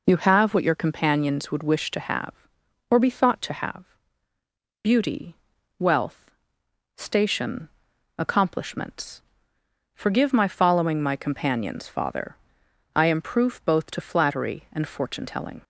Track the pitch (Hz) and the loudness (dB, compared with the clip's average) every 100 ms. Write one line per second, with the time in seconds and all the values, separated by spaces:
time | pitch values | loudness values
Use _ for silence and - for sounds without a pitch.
0 | - 180 196 196 214 180 - 160 160 - | 4 4 6 4 4 2 0 0 -2 0
1 | 156 147 143 143 - 147 151 156 - 165 | 0 2 0 -2 -4 -4 0 0 -2 -8
2 | - - - _ _ _ _ _ _ 240 | -4 -6 -6 _ _ _ _ _ _ 4
3 | 254 - 247 - - - - - - _ | 4 4 2 2 -8 -6 -8 -8 -18 _
4 | _ _ _ _ _ _ _ _ 208 240 | _ _ _ _ _ _ _ _ 0 2
5 | - - 170 - _ _ _ _ 180 143 | 0 -6 -10 -18 _ _ _ _ 2 2
6 | - - _ _ _ _ _ _ _ - | 0 -8 _ _ _ _ _ _ _ -18
7 | - 208 208 - 120 - 160 _ _ _ | -2 0 0 -2 -6 -8 -12 _ _ _
8 | _ - - 208 190 - - - - - | _ -6 0 2 2 -2 -8 -8 -10 -12
9 | - - _ _ _ _ _ _ _ _ | -16 -16 _ _ _ _ _ _ _ _
10 | 208 202 277 247 196 - 180 175 165 156 | 0 2 2 2 0 2 4 4 2 0
11 | 143 139 - 139 143 120 101 - - - | -2 -2 -4 -2 -2 -2 -4 -8 -8 -6
12 | 65 - - - _ _ _ _ _ 156 | -4 -6 -10 -16 _ _ _ _ _ 0
13 | 160 160 - 240 247 - - 160 - - | 2 0 -2 0 -2 -2 0 0 0 -10
14 | - 170 147 139 113 151 _ 160 151 - | -2 0 2 0 -6 -8 _ -6 -6 -6
15 | 131 - - - - - | -6 -6 -8 -8 -8 -12